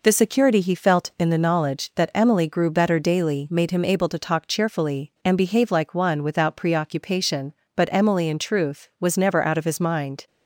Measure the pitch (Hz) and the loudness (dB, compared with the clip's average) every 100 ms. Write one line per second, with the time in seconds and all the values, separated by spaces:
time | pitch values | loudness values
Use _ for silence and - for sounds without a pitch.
0 | 220 208 220 - 269 214 180 180 196 180 | 2 2 2 4 4 4 0 0 2 2
1 | - - 165 165 165 170 147 135 - - | 0 -4 0 2 2 0 -2 -4 -6 -2
2 | 165 - 233 202 160 170 170 165 170 165 | -2 2 2 2 0 0 0 2 2 2
3 | 165 180 160 143 143 170 165 180 175 190 | 0 0 0 -2 -2 -2 0 0 0 0
4 | 170 170 - 165 - - 220 - 151 139 | -2 -4 -4 -4 -2 -4 -2 -2 -4 -4
5 | 143 _ - 185 185 220 240 170 156 175 | -8 _ 0 0 2 2 2 0 -2 -2
6 | 180 147 147 160 160 - 175 165 151 160 | -2 0 -2 0 -2 0 -2 -2 -2 -8
7 | - 185 - 147 135 _ _ - 175 190 | -4 -4 -2 -4 -8 _ _ -2 0 2
8 | 208 185 165 156 - 208 151 143 - _ | 2 2 0 -4 -2 -2 -2 -4 -18 _
9 | 175 185 190 170 156 160 160 151 170 165 | -2 0 2 2 0 -2 -2 -4 -4 -4
10 | 139 139 - _ | -6 -12 -18 _